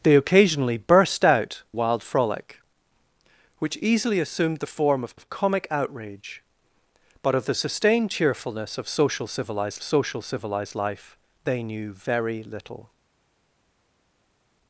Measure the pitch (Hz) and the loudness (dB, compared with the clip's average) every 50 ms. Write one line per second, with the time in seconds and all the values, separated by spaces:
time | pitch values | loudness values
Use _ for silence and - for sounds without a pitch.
0 | - 160 147 143 135 - 185 190 208 180 151 143 131 120 117 110 - - 170 185 | 6 8 6 6 6 6 6 6 6 6 2 0 0 -2 -2 -4 4 6 6 6
1 | 190 - - - - 170 139 117 107 - - - - _ - 110 117 113 117 110 | 6 4 0 4 6 6 6 4 2 -4 -8 -18 -16 _ -4 -2 0 0 0 -2
2 | - - - 139 123 110 101 - - - - - _ _ _ _ _ _ _ _ | -4 -2 0 2 2 2 -2 -6 -8 -16 -20 -20 _ _ _ _ _ _ _ _
3 | _ _ _ _ _ _ _ _ _ _ _ _ 156 151 - - - 214 233 214 | _ _ _ _ _ _ _ _ _ _ _ _ -6 -6 -6 -4 0 2 2 2
4 | - 240 208 180 151 - - - 170 160 160 151 - - - - 151 143 143 131 | 2 0 0 0 -2 -4 -2 -2 0 0 0 -4 -8 -10 -4 0 2 2 2 2
5 | 120 110 - - - _ - - 202 196 190 190 - - 156 143 135 - 147 120 | -2 -8 -10 -20 -16 _ -6 -2 0 0 0 -2 -2 -2 -2 -2 -2 -4 -6 -10
6 | 110 104 101 98 - - - - _ _ _ _ _ _ _ _ _ _ _ _ | -12 -12 -12 -14 -16 -18 -18 -18 _ _ _ _ _ _ _ _ _ _ _ _
7 | _ _ _ _ - 135 131 131 120 - 120 - - 139 - - - 208 226 233 | _ _ _ _ -2 0 0 0 0 -2 -4 -2 -4 -6 -4 2 2 4 4 4
8 | 226 196 - - 170 143 120 - - 131 107 110 107 - - - 113 - - - | 0 -2 -2 0 0 0 0 0 -6 -8 -6 -6 -8 -8 -8 -10 -8 -6 0 2
9 | 151 135 - - 123 104 - - 113 107 107 101 101 104 - - - - - 143 | 2 2 2 -4 -8 -8 -6 -8 -6 -4 -4 -4 -4 -4 -6 -10 -6 0 0 0
10 | 139 - - 120 101 - - 110 107 104 101 101 104 - - 110 101 104 101 - | 0 0 -6 -8 -8 -6 -8 -6 -4 -4 -4 -4 -4 -6 -4 -4 -4 -4 -4 -6
11 | - - - _ _ _ _ _ _ 151 127 123 117 110 110 110 107 107 98 95 | -14 -20 -20 _ _ _ _ _ _ -4 -4 -2 -4 -6 -8 -8 -8 -10 -12 -10
12 | - 131 120 120 113 113 113 110 110 110 110 101 - - 117 - 104 _ _ _ | -4 -2 -2 -2 -2 -2 -6 -6 -10 -12 -12 -14 -12 -14 -18 -18 -18 _ _ _
13 | _ _ _ _ _ _ _ _ _ _ _ _ _ _ _ _ _ _ _ _ | _ _ _ _ _ _ _ _ _ _ _ _ _ _ _ _ _ _ _ _
14 | _ _ _ _ _ _ _ _ _ _ _ _ _ | _ _ _ _ _ _ _ _ _ _ _ _ _